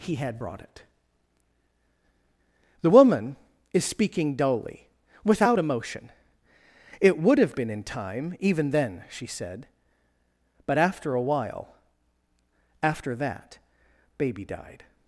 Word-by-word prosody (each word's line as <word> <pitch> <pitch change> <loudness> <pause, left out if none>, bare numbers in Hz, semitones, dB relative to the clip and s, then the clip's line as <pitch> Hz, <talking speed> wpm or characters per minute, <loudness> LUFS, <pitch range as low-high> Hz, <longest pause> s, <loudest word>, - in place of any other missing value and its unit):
He 170 - -5
had 130 -6 -7
brought 120 - -11
it." - - -24 2.0
The 165 - +4
woman 215 - +7 0.4
is 185 -3 +2
speaking 175 -9 -2
dully, 135 -6 -3 0.4
without 220 +1 +4
emotion. 140 -9 -4 0.9
"It 190 -4 +6
would 245 - +4
have 235 - +3
been 120 -4 -5
in 105 -1 -9
time, 125 - -8
even 165 -8 0
then," 135 - -2
she - - -12
said. - - -11 1.0
"But 140 - 0
after 165 -4 0
a 125 - 0
while, 145 +1 -4 1.1
after 155 -4 -2
that, 140 +2 -8 0.6
baby 125 -9 -4
died." - - -15
145 Hz, 115 wpm, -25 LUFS, 125-180 Hz, 2.0 s, woman